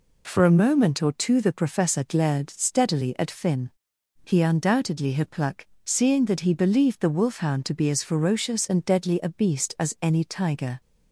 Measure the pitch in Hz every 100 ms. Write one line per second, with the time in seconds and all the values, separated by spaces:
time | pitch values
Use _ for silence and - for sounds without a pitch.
0 | _ _ - - 175 170 226 302 202 143
1 | 151 - - 254 202 - 160 - 180 -
2 | 135 160 156 143 143 - - - 247 151
3 | 127 - 165 - 185 135 123 _ _ _
4 | _ _ - 180 165 160 185 247 247 156
5 | 139 135 156 - 139 - - - - -
6 | 254 277 226 175 175 160 185 226 277 -
7 | 170 151 240 - 160 139 - 156 147 143
8 | - 160 165 220 - 226 - 185 - 185
9 | 180 175 175 - 208 139 - - 160 -
10 | 165 160 160 - 180 143 127 127 _ _
11 | _